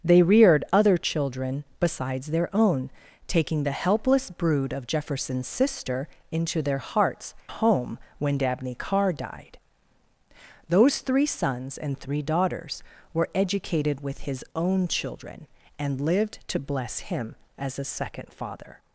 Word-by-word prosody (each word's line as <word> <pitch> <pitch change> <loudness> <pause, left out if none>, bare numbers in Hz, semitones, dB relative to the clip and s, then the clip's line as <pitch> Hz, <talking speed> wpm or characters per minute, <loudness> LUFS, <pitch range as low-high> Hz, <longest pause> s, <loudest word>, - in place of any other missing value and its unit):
They 175 +1 +8
reared 185 -3 +8
other 200 -2 +7
children 135 -3 -2 0.2
besides 130 -5 -2
their 165 +3 0
own, 180 -12 +3 0.4
taking 160 -3 +1
the 140 - 0
helpless 220 - +2
brood 160 -6 0
of 135 -3 -6
Jefferson's 135 -3 -3
sister 165 - -1 0.2
into 165 0 -1
their 140 -2 -1
hearts - - -1
home 190 - +1 0.2
when 145 -1 0
Dabney 130 -1 -2
Carr 195 +8 +1
died. 155 - -10 1.1
Those 225 +11 +6
three 270 +2 +2
sons 135 - -3
and 140 -3 -5
three 145 +2 -3
daughters 165 0 -1 0.3
were 165 +1 +1
educated 170 -7 0
with 140 -1 -6
his 135 -3 -6
own 180 +2 +1
children, - - -5 0.3
and 140 -2 -3
lived 185 +9 0
to - - -1
bless 135 -4 -4
him 115 -1 -6 0.2
as 135 -1 -5
a 140 - -3
second - - -6
father. - - -11
150 Hz, 135 wpm, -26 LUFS, 135-185 Hz, 1.1 s, They